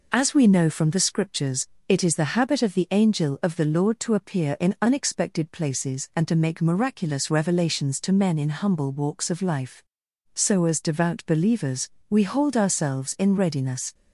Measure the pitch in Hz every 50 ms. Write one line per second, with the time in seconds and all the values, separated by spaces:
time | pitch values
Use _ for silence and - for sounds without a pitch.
0 | _ _ - 233 277 - - 302 247 208 190 180 165 160 - - 160 156 156 190
1 | - - _ - 190 - - - 143 135 131 135 - - - - _ - 190 175
2 | - 170 156 - 156 139 - 226 262 247 294 254 247 202 - 185 175 _ - 202
3 | 220 220 202 - 170 143 139 - - 175 165 - 160 151 156 170 185 214 226 _
4 | - - 220 196 _ - - 185 156 143 143 - 175 185 - _ 214 233 269 277
5 | - - - - - 185 _ 175 156 - - - 165 139 131 - - 139 131 139
6 | - - _ 165 160 - 170 165 160 160 160 - 165 165 170 185 240 269 - -
7 | 185 156 143 135 - - 156 151 160 175 175 175 170 160 - - 151 135 135 -
8 | - - 190 196 202 185 165 151 147 151 147 151 202 202 185 151 139 139 139 143
9 | 143 147 147 - - - 180 160 190 180 156 139 127 123 - - _ _ _ _
10 | _ _ _ _ _ _ _ - - - 214 185 170 165 160 - - 170 156 156
11 | 170 170 165 - - - 160 156 170 220 240 214 156 135 131 131 - - - -
12 | _ _ 208 214 202 185 226 269 294 294 254 233 202 185 - - 165 139 135 135
13 | 131 - - - 196 202 196 190 190 165 151 139 131 131 127 131 - - - _
14 | _ _